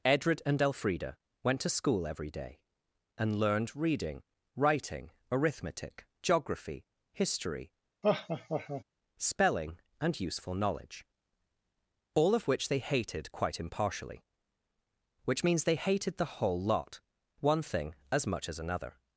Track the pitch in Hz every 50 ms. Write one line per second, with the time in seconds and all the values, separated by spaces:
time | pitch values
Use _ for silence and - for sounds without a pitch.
0 | _ 127 143 139 - 170 160 - - 143 143 135 143 139 135 - - 107 87 78
1 | 73 65 65 _ _ _ _ _ - 120 131 131 - 175 - - - 151 120 95
2 | 85 76 80 - 76 76 - 76 67 62 - _ _ _ _ _ _ _ _ _
3 | _ _ _ - 110 110 107 104 107 104 104 107 113 110 - 139 160 165 151 110
4 | 87 78 71 67 - _ _ _ _ _ _ 123 139 147 156 135 - - - 67
5 | - - _ _ _ _ 127 131 147 160 - - - 80 - - - - _ -
6 | - _ _ _ - - 175 165 135 - 87 - - - 73 64 - _ _ _
7 | _ _ _ - 196 - - - - 90 76 65 67 - _ _ _ _ _ _
8 | - 208 196 - - - 165 - - - 160 147 - - 143 135 - _ _ _
9 | _ _ _ _ - - - - 196 185 127 87 80 78 82 - _ _ _ _
10 | 143 170 160 - 92 78 - - - 92 90 95 104 101 85 - - - - -
11 | - _ _ _ _ _ _ _ _ _ _ _ _ _ _ _ _ _ _ _
12 | _ _ _ 156 151 185 220 226 - - 131 - - - 143 135 - - 147 127
13 | 110 - - 80 76 - - - - 82 - - 85 82 - - 107 101 - -
14 | - - - - _ _ _ _ _ _ _ _ _ _ _ _ _ _ _ _
15 | _ _ _ _ _ - 165 - - 175 170 160 - 170 165 143 - 196 196 196
16 | - 190 - - 175 - - - 123 98 90 90 95 107 110 87 71 - - -
17 | _ _ _ _ _ _ _ - - 143 156 160 151 - - 85 73 78 - _
18 | _ _ - 147 - 104 90 82 - - 78 82 80 85 90 85 73 62 - _
19 | _ _ _